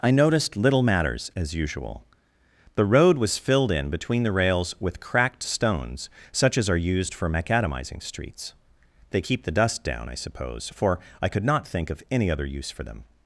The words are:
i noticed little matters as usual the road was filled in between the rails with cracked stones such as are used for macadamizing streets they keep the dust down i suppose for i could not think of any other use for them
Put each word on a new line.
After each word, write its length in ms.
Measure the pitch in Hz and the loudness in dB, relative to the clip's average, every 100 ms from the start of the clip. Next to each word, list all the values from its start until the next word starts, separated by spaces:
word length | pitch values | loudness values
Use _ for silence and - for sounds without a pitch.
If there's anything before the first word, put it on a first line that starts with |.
i 60 | 120 | 4
noticed 480 | 135 151 156 - 101 | 6 6 4 0 2
little 240 | 123 135 | 4 4
matters 500 | 123 95 73 58 - | 4 2 0 -2 -8
as 180 | - 78 | -6 -4
usual 520 | 80 76 - 58 55 _ _ _ _ _ _ - | -2 -4 -4 -10 -12 _ _ _ _ _ _ -6
the 120 | - | 0
road 340 | 104 127 180 151 | 4 6 6 4
was 180 | 107 - | 0 -2
filled 340 | - 135 127 | 2 2 2
in 200 | 78 69 | 0 -2
between 320 | 85 - 120 | -4 -2 0
the 80 | 113 | 2
rails 420 | 95 92 90 87 - | 2 4 2 0 -4
with 200 | 92 - | -4 -4
cracked 440 | - 123 127 _ | -2 2 2 _
stones 680 | - - 113 85 58 64 - - - | -8 -2 0 0 -4 -10 -14 -20 -10
such 260 | - 131 127 | 0 2 2
as 100 | 101 | 2
are 200 | 87 85 | 2 2
used 260 | 92 90 | 0 -2
for 160 | - 87 | -4 -2
macadamizing 720 | 80 - 117 95 65 64 - | -2 0 0 0 -6 -10 -12
streets 540 | - - 69 - - _ _ _ _ _ _ | -12 -12 -14 -14 -16 _ _ _ _ _ _
they 100 | 98 | -4
keep 240 | - 110 | 0 -2
the 80 | - | 0
dust 320 | 80 113 - | 0 0 0
down 260 | - 58 58 | -6 -6 -10
i 80 | |
suppose 560 | 62 - - 64 57 - | -10 -12 -10 -10 -8 -12
for 280 | - 101 90 - - | -2 0 0 -6 -6
i 60 | 95 | -2
could 160 | 104 | 0
not 220 | 113 151 - | 0 -2 -2
think 220 | 92 80 | -6 -4
of 140 | 76 - | -8 -4
any 200 | 131 98 | 0 0
other 140 | 73 | 0
use 260 | 69 67 - | -4 -8 -10
for 120 | - | -12
them 240 | 62 57 - _ | -12 -14 -18 _